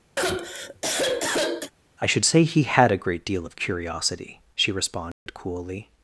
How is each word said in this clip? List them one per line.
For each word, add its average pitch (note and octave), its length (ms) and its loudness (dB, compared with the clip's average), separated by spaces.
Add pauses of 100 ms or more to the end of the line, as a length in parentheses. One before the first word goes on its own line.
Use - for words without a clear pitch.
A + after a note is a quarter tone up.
(2000)
"I - 60 0
should G#2+ 220 2
say E3 180 6
he D#3 200 4
had A#2+ 280 6
a G2 60 4
great F2 280 -4
deal F2+ 220 -4
of - 80 -16
curiosity," E2+ 880 -6 (160)
she - 160 2
responded, F2+ 600 -6
coolly. F#2 580 -8 (120)